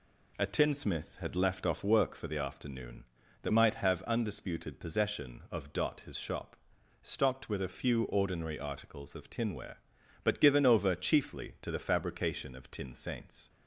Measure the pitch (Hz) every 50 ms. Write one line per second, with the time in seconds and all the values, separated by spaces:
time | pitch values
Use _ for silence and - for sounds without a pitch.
0 | _ _ _ _ _ _ - - 101 - - - 147 151 143 - - 104 87 76
1 | 76 - - - 92 80 - 90 95 92 90 - - 87 78 - - 101 110 110
2 | 98 - - - - 76 78 73 71 69 69 - - 73 67 65 62 60 58 58
3 | 58 _ _ _ _ _ _ _ - - 110 113 113 110 - - - 95 92 92
4 | - - 117 117 117 107 - - - 92 85 80 - 80 69 - - 85 78 107
5 | 107 101 - - 69 64 60 58 - - - 82 69 71 _ 90 82 65 53 -
6 | - - 69 - - - 92 76 - - - _ _ _ - _ _ _ _ _
7 | - - - - 139 135 127 - - - 107 92 95 87 - - - 123 120 117
8 | 110 - - 101 98 95 92 85 82 80 78 - 69 73 69 - - _ - 71
9 | 71 - - - - - - - 117 107 85 - 52 - - - _ _ _ _
10 | _ _ - - _ 220 - - 156 143 135 143 143 127 117 101 95 95 90 -
11 | - - - 147 - - - 69 58 55 - _ - - 80 78 - - 92 87
12 | 82 90 80 - 92 85 80 - - 69 64 65 64 - - - 76 65 58 -
13 | - 87 76 60 55 - - - - - _ _ _